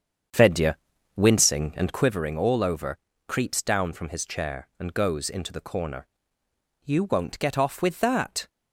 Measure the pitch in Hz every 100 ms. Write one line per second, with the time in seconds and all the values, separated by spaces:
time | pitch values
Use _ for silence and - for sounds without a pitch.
0 | _ _ _ - 113 85 78 76 _ _
1 | _ - 107 110 - 73 78 - 90 -
2 | 135 101 78 78 104 127 92 78 69 69
3 | _ _ - - 123 - - 101 90 80
4 | 85 82 - - 76 67 - _ 90 -
5 | 101 76 - 92 85 78 - 98 82 65
6 | - _ _ _ _ _ _ _ - 147
7 | 196 95 85 - 147 135 139 - 180 -
8 | 233 247 - - - _ _